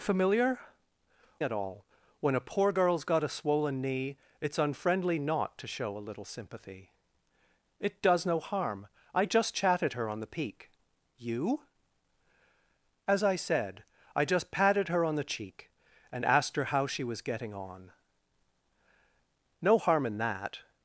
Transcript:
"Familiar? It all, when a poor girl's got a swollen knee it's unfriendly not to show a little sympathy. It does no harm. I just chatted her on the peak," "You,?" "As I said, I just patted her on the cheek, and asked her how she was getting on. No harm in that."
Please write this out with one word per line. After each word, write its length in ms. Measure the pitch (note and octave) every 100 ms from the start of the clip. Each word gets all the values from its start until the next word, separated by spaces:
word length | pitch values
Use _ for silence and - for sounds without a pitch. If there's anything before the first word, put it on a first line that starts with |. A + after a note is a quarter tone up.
"Familiar? 560 | - F#3+ F#3 G#3+ B3+ B3+ - _ _ _ _ _ _ _
It 100 | C#3
all, 340 | G#2+ G2 F#2 _ _ _ _
when 140 | D3
a 60 | C3
poor 320 | - - G3
girl's 320 | F#3+ F3+ E3+
got 180 | D#3+ D#3+
a 60 | D3
swollen 520 | - D3 D3 D3+ C3+
knee 380 | C3+ C3 C3+ C#3+ _ _
it's 160 | D3+ -
unfriendly 640 | D3 C3+ F3 F#3+ F3+ E3
not 360 | C#3+ D#3 G#2+ -
to 80 | -
show 280 | - A#2 G2+
a 60 |
little 220 | G#2 G#2
sympathy. 640 | G2+ - G#2 A2+ - F#2+ F#2 _ _ _ _ _ _ _ _ _
It 220 | G3+ _
does 240 | F#3+ F3+ F#3
no 140 | E3
harm. 480 | - G3+ D3 G2+ G#2 _ _
I 120 | F3+ G3+
just 280 | - -
chatted 400 | - F#3+ F3+ D3+
her 160 | B2 A2
on 80 | G#2+
the 80 | G#2+
peak," 460 | - B2+ - - _ _ _ _ _
"You,?" 440 | A#2 A#2 F3+ D4 _ _ _ _ _ _ _ _ _ _ _ _ _ _ -
"As 160 | G3
I 140 | G3+ F#3
said, 480 | - D3+ G2+ F#2+ - _ _ -
I 100 | D3
just 240 | F3+ -
patted 380 | - G3 G3+ F#3+
her 160 | F3
on 100 | E3
the 100 | D3+
cheek, 460 | C3+ - G2 - - _ _ _ _
and 160 | B2+ -
asked 300 | C#3+ - -
her 80 |
how 240 | C3 C#3 C3+
she 160 | -
was 180 | B2 A2
getting 320 | - A2+ A2+
on. 380 | G2+ F#2+ F#2 F#2 _ _ _ _ _ _ _ _ _ _ _ _ _ _ _ _ _
No 160 | E3+ A3
harm 300 | F3 D#3+ B2+
in 100 | G#2
that." 440 | A2+ F#2+ G2+ - - _